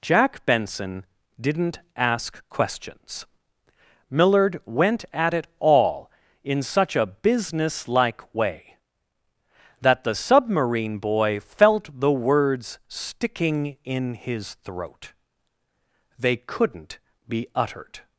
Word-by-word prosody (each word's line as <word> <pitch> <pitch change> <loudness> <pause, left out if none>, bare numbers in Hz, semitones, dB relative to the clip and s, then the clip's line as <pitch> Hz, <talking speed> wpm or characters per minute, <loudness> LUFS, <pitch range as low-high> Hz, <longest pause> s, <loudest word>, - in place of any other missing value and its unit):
Jack 260 +4 +3
Benson 100 -4 -1 0.3
didn't 155 +6 -2 0.2
ask 120 -2 -2
questions. - - -5 0.8
Millard 185 +4 +4
went 175 - +1
at 165 +1 +1
it 165 -2 -2
all 150 -1 +4 0.3
in 140 0 -2
such 195 +9 +1
a 110 - +3
business 160 - -1
like 120 -2 0
way - - -4 1.0
that 130 0 +4
the 110 - -1
submarine 120 - +2
boy 105 0 0
felt 210 - +3
the 140 +1 +4
words 135 -2 +1
sticking 155 - -4
in 130 -1 -4
his 110 -4 -8
throat; - - -12 1.0
they 125 0 +2
couldn't 125 - -4 0.3
be 115 +1 -4
uttered. - - -5
135 Hz, 100 wpm, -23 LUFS, 115-170 Hz, 1.0 s, Millard